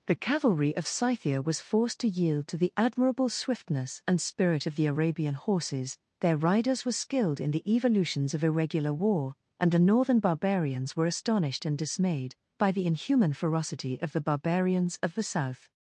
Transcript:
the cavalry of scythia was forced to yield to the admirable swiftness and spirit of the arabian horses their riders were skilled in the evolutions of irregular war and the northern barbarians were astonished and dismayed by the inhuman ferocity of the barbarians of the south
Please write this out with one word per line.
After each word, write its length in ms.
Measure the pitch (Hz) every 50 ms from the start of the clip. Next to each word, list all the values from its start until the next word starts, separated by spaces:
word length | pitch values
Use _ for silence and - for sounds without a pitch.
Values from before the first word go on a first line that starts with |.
| _
the 80 | - 180
cavalry 600 | - - 214 277 311 - 254 180 151 147 147 -
of 120 | - 165
scythia 560 | - - - 240 247 247 - - 156 135 135 135
was 180 | 160 160 -
forced 380 | - - - 214 233 240 - _
to 80 | -
yield 400 | 226 180 180 175 165 151 147 143
to 100 | - -
the 160 | 156 175 175 _
admirable 540 | - 220 247 - 254 254 262 240 - 262 240
swiftness 720 | - - - - 247 - - - 156 135 131 127 - - _
and 120 | - 180 165
spirit 460 | - - - - 190 175 165 143 -
of 100 | 165 147
the 120 | 156 156
arabian 480 | 151 139 147 160 165 156 - 156 147 139
horses 640 | 139 - - 202 175 - - 143 131 127 131 - _ _ _ _ _
their 160 | - 170 160
riders 480 | 147 156 170 190 220 220 254 262 233 -
were 140 | 254 233 -
skilled 400 | - _ 277 262 226 165 143 -
in 120 | - 147
the 120 | 147 160 - 196
evolutions 640 | 220 240 240 247 220 202 175 - - 147 139 139 -
of 100 | 151 160
irregular 520 | 160 156 160 160 156 - 165 147 147 147
war 400 | 147 190 220 208 160 135 131 135 _ _ _ _ _
and 120 | 175 175
the 140 | 170 175 175
northern 340 | 190 214 240 262 - 247 226
barbarians 760 | 202 185 165 151 - 196 196 185 160 139 131 127 131 131 -
were 100 | 165 160
astonished 600 | 170 170 - - - 220 208 165 139 131 - -
and 100 | 156 147
dismayed 580 | 139 156 147 - - 185 185 165 139 127 127 - _ _ _ _
by 140 | _ 208 196
the 160 | 180 196 180
inhuman 460 | 175 165 151 - - 277 262 208 156 139
ferocity 680 | - - 160 156 160 156 - 160 - - 131 127 -
of 120 | - 147 -
the 80 | 165
barbarians 760 | 151 165 147 143 - 165 170 185 185 185 185 180 180 175 - - -
of 100 | 175 -
the 100 | 226 214
south 460 | - - 170 135 131 131 - - _ _ _ _ _